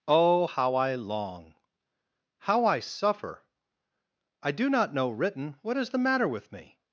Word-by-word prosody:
Oh, 170 +3 +6
how 130 -5 0
I 130 0 +1
long, 100 -8 -7 0.8
how 230 +4 +2
I 210 - +4
suffer! 205 +1 -3 1.0
I - - -1
do 260 +4 0
not 225 - +2
know 130 -1 +1
written 145 - -4
what 240 +4 -3
is 260 -3 -1
the 260 0 -2
matter 260 -1 +3
with - - -8
me!" - - -18
170 Hz, 155 wpm, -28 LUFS, -, 1.0 s, Oh